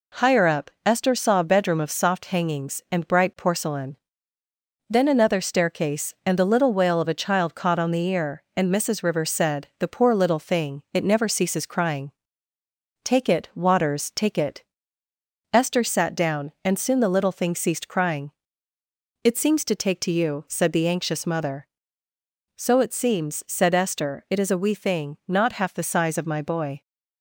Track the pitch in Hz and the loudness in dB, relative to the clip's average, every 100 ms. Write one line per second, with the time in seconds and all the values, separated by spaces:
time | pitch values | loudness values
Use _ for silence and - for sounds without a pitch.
0 | _ - 254 254 175 147 - _ 202 233 | _ 0 4 6 4 2 -4 _ 0 2
1 | 269 247 - 190 165 190 196 160 151 - | 0 0 2 2 4 2 2 -2 -2 0
2 | 180 180 - 180 165 143 135 - _ 175 | 0 0 -4 -2 -2 -4 -8 -12 _ -4
3 | 160 180 185 - 185 170 160 143 135 139 | 2 2 2 0 -2 -2 -4 -6 -8 -12
4 | _ _ _ _ _ _ _ _ _ 226 | _ _ _ _ _ _ _ _ _ 2
5 | 285 262 220 202 - 190 170 - 156 151 | 4 4 4 2 0 0 0 -2 -4 -4
6 | - - - 185 185 233 269 190 180 170 | -8 -4 -2 2 2 4 2 2 2 2
7 | 156 160 - 196 170 - 180 170 170 170 | -2 -4 -2 0 0 -2 -2 0 0 0
8 | 175 185 151 - _ - 185 196 - 214 | -2 -2 -4 -6 _ -2 0 0 -2 -2
9 | 175 165 160 - 165 143 - _ 175 - | -2 -2 -4 0 0 -2 -8 _ -8 2
10 | 247 214 180 156 - 175 147 139 _ 185 | 2 4 2 0 0 -2 -2 -8 _ -2
11 | 190 220 214 - 175 165 - - 170 143 | 0 0 0 -2 -2 -2 -4 -2 -2 -4
12 | 139 _ _ _ _ _ _ _ _ _ | -10 _ _ _ _ _ _ _ _ _
13 | - 262 254 165 - - 180 185 156 143 | 0 0 2 -2 -2 -2 2 4 2 -2
14 | - - 214 - 143 - _ _ _ _ | -4 -2 -2 0 -4 -6 _ _ _ _
15 | _ _ _ _ _ 233 254 247 226 - | _ _ _ _ _ 0 2 -2 0 -2
16 | 170 170 165 151 143 _ 190 190 - 262 | -2 0 -2 -2 -6 _ -2 -2 0 2
17 | 214 185 190 - 175 170 185 160 - 196 | 4 2 0 -2 -4 0 -2 -4 -4 -2
18 | 180 147 143 _ _ _ _ _ _ _ | -2 -2 -8 _ _ _ _ _ _ _
19 | _ _ 233 233 294 311 - 208 202 180 | _ _ 0 2 0 0 0 -2 -2 -2
20 | - 170 165 147 - - 175 160 165 175 | -2 0 0 -4 -8 0 0 2 0 -2
21 | - 160 - 165 151 139 - _ _ _ | -4 -4 -4 -4 -4 -8 -14 _ _ _
22 | _ _ _ _ _ - - 247 262 - | _ _ _ _ _ -8 2 2 2 0
23 | 247 196 151 - - - 175 180 185 - | 0 0 -2 -8 -10 0 2 2 0 -4
24 | 147 139 _ 190 190 185 202 202 196 175 | -6 -6 _ -4 0 0 -2 -2 -2 -2
25 | 143 151 - 185 233 - 190 - 165 180 | -4 -10 -2 0 0 -2 -6 -4 -2 0
26 | 165 160 160 151 147 165 147 139 _ _ | 0 -2 -4 -4 -4 -4 -4 -8 _ _
27 | _ _ | _ _